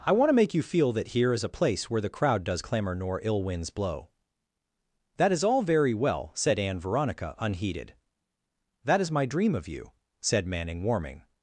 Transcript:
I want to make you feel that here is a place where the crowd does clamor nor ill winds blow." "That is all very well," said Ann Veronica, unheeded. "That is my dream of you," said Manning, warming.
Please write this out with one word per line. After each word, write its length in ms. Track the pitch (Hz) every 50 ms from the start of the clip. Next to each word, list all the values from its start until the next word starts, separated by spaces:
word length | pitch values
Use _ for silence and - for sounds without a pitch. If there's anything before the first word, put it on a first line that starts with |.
| -
I 80 | - 185
want 160 | 226 277 311
to 40 | 285
make 200 | 240 220 - -
you 100 | 165 127
feel 280 | - - 170 151 123 113
that 160 | 110 107 -
here 220 | - 120 120 123
is 120 | 123 110 -
a 60 | 95
place 400 | - - 180 139 98 - - -
where 120 | 113 110
the 80 | 101 98
crowd 340 | - - 147 139 120 101 87
does 180 | 101 90 82
clamor 360 | - - 123 110 101 95 90
nor 240 | 90 92 92 92 - -
ill 200 | 110 110 101 92
winds 260 | 95 90 85 82 -
blow." 400 | _ 104 101 90 78 71 - _ _ _ _ _ _ _ _ _ _ _ _ _ _ _ _ _ _ _ _ _ _
"That 140 | - 165 202 185
is 100 | 156 175
all 180 | 214 254 269
very 320 | 220 170 165 156 147 131 113
well," 380 | 104 123 139 90 71 - 76 _
said 220 | - - 147 107
Ann 220 | 98 98 98 95 90
Veronica, 560 | 82 92 104 135 151 123 90 - 95 78 - -
unheeded. 560 | 113 107 101 85 104 98 85 82 57 53 - _ _ _ _ _ _ _ _ _ _ _ _ _ _ _ _ _ _
"That 160 | 123 170 196
is 100 | 190 165
my 140 | 156 147 139
dream 300 | 127 120 165 208 226 160
of 120 | 95 76
you," 240 | - 76 64 53 - _ _ _ _ _ _
said 260 | - - 120 104 87
Manning, 360 | 90 90 85 85 85 82 85 92
warming. 400 | 110 120 98 80 67 65 76 _ _ _ _